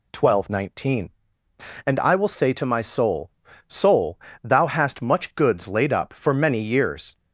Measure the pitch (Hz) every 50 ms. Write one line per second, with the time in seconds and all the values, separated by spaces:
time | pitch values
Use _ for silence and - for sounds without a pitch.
0 | _ _ - - - 127 107 101 95 - 104 98 98 90 _ - - 135 135 113
1 | 87 - _ _ _ _ _ _ _ _ _ _ - - - - - - 135 -
2 | - 143 180 190 202 202 - - 151 131 127 - 147 127 120 117 110 - - -
3 | 120 107 87 76 78 - _ _ _ _ - - _ _ - - - 196 190 117
4 | 87 78 87 _ - - - - - 113 127 135 170 147 127 160 147 135 - -
5 | - 117 151 180 - - _ - 151 123 101 87 - 98 95 110 135 147 120 92
6 | - _ - - - 151 135 135 156 156 127 110 110 107 120 135 127 87 71 -
7 | - - - _ _ _